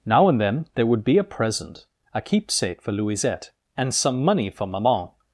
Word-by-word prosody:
Now 190 - +6
and 125 - +3
then 120 +10 0
there 115 - +2
would 115 -2 +2
be 130 - +4
a 205 - +5
present, 110 - -4 0.3
a - - -3
keepsake 205 - -1
for 115 - -5
Louisette, 105 0 -2 0.3
and 130 -1 -2
some 135 -1 +2
money 195 - +2
for 105 - -6
maman. 95 -1 0
115 Hz, 190 wpm, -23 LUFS, 105-140 Hz, 0.3 s, Now